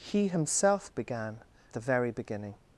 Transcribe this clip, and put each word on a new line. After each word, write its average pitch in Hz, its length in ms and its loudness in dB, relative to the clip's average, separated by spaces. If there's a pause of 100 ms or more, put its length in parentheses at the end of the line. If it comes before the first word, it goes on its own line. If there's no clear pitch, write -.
He 208 260 2
himself 185 640 2
began 113 480 -6 (280)
the 120 80 -6
very 123 300 2
beginning. 104 460 -6 (220)